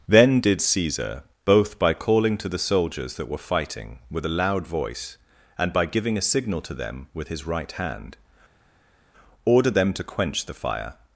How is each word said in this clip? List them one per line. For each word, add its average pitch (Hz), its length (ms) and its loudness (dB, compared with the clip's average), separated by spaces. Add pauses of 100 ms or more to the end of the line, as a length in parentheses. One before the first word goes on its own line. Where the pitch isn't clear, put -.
Then 123 340 8
did 101 200 2
Caesar, 69 600 -2 (220)
both 101 340 4
by 82 140 4
calling 110 460 2
to 95 100 -6
the 87 100 -4
soldiers 80 560 0
that 69 140 -8
were 73 80 -6
fighting, 62 640 -6 (100)
with 78 160 -6
a 80 40 -2
loud 90 380 -2
voice, 73 500 -6 (400)
and 87 140 -2
by 90 140 2
giving 110 320 -2
a 95 40 -2
signal 101 400 -2
to - 120 -12
them 64 400 -10
with 78 160 -8
his 78 180 -10
right 82 280 -6
hand, 58 440 -8 (1300)
order 123 260 4
them 95 240 2
to - 80 -8
quench - 420 -4
the - 100 -12
fire. 55 400 -6 (200)